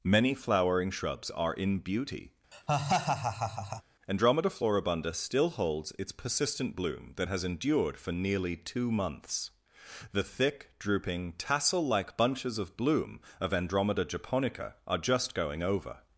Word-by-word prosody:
Many 110 +8 +6
flowering 90 -6 +3
shrubs 95 - -4
are 85 -1 -1
in 95 0 0
beauty. 105 +10 -4 1.8
Andromeda 120 - +5
floribunda 90 - 0
still 135 - +2
holds 75 - -2
its - - -5
persistent - - -1
bloom - - -5
that 90 - -1
has 95 0 -2
endured 90 -3 +1
for 95 - -6
nearly 90 0 0
two 120 +9 -3
months. 100 -5 -2 0.6
The - - +1
thick, 140 +2 -1
drooping, 90 -4 -2
tassel 145 - +3
like 115 -10 0
bunches 125 -1 +1
of 100 -1 -6
bloom 145 +7 +1 0.2
of - - -1
Andromeda 100 +3 +2
japonica - - -2
are - - +1
just 125 0 +2
going 75 +4 -2
over. 95 +1 -2
100 Hz, 130 wpm, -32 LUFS, 90-125 Hz, 1.8 s, Many